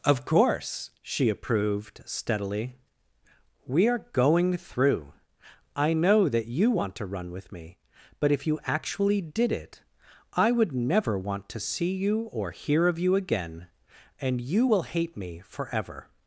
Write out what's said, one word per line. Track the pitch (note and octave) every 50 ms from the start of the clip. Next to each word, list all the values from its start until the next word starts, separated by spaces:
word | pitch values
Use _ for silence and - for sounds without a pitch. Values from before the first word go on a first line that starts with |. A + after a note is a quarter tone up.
| -
"Of | D3+ C#3+ B2+ C3
course," | - D3+ F3 A#3+ B3+ G#2 D2+ - - - - - - _ _ _
she | - - - C3+ A2
approved, | G2+ - - - A#2+ G#2 G#2 G#2+ G2+ G#2 G#2+ - _ - -
steadily. | - - - - - A2 G2+ G2+ G2 G2+ G#2+ A#2 B2+ B2+ _ _ _ _ _ _ _ _ _ _ _ _ _ _ _ _ _ _
"We | C3+ B2+ D#3 G3+
are | A#3 B3 A3+ - _ -
going | B2+ B2 C#3+ E3 F3 F3+ F3+ F3+
through. | F3 - - - A#2+ C3 C#3+ A#2+ E2+ D2 C#2+ - _ _ _ _ _ _ - - _ _ _ _
I | C#3 D3 D#3+
know | E3 D#3+ E3 F#3 G#3+ A3 G3 C#3+
that | A2 A#2 A2
you | A2+ A#2 C#3+ G3+ B3
want | A#3+ F3+ - F#2+ F#2
to | - G#2+
run | F#2 F#2+ F#2 F2+ F2
with | F2 F#2+ - -
me, | - E2 D#2+ E2 E2+ _ _ _ _ - - - -
but | _ D3 D3
if | D3 C#3 -
you | D#3+ D3+ D3+ -
actually | - C3+ D#3 - - - - G3+ G3+ G#3 G3+
did | F3 D#3 - A3 A#3+ A3
it, | B2+ E2 D#2 - - - _ _ _ _ _ - - - _ _ -
I | F3 G3 A#3
would | B3 A#3 A3+ E3+
never | C#3 B2+ A#2+ B2 E3+ G#3+ G#3+ A#2+ G#2
want | F#2+ F#2 G2+ G2 G2+ - -
to | - A2+
see | - - - - E3+ F3+
you | F#3+ F#3 F#3+ G3+ G#3+ A3 A3+ A3
or | - A#2 G2+ F2
hear | - - - - D3 D#3+ E3+
of | F3+ E3+
you | E3 F3 F#3 F#3
again, | G3 F#3+ - A2+ F#2+ F2 E2 E2 E2 F2 - _ _ _ _ _ - - _ _ _
and | C#3 C3 B2+ B2
you | A#2+ B2+ D#3+ G#3+ B3+
will | B3+ A3 F#3 C#3
hate | - - E3+ E3+ - -
me | G#2 F#2+ F2 E2+ F2 F#2
forever." | _ - - C#3 - - A2 G2+ - D2+ C#2+ - _ _ _ _